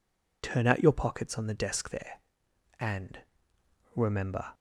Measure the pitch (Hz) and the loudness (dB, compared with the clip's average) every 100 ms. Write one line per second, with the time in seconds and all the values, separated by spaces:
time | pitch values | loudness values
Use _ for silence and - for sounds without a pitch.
0 | _ _ _ _ - 127 117 - 151 - | _ _ _ _ -4 2 4 8 6 6
1 | 113 - 117 - 107 104 101 - - - | -2 -4 -6 -4 -6 -4 -4 -4 -6 -10
2 | - - _ _ _ _ _ - 110 98 | -10 -18 _ _ _ _ _ -6 -4 -4
3 | 92 - - _ _ _ _ _ _ - | -8 -16 -20 _ _ _ _ _ _ 0
4 | 110 101 95 95 - - | 0 0 -2 -4 -8 -14